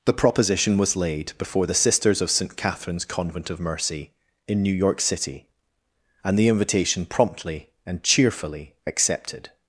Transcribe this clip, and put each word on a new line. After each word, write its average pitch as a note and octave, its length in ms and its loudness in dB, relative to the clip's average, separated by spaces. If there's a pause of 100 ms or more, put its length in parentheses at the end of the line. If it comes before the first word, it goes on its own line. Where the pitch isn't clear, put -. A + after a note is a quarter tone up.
The B2 80 4
proposition G2+ 640 2
was G2 160 2
laid D#2 420 -4
before F#2 300 -2
the F2 80 -2
Sisters G#2+ 480 2
of F2 80 -2
Saint - 260 -2
Catherine's F2+ 480 -4
Convent E2+ 460 -6
of E2+ 100 -8
Mercy, D#2+ 520 -6 (360)
in G#2 160 2
New G2 100 2
York F#2+ 280 2
City, - 480 -4 (760)
and F#2+ 160 2
the A2+ 80 6
invitation G2+ 580 2
promptly E2+ 640 -2 (160)
and F2+ 160 -6
cheerfully D2+ 760 0 (120)
accepted. - 640 -4 (180)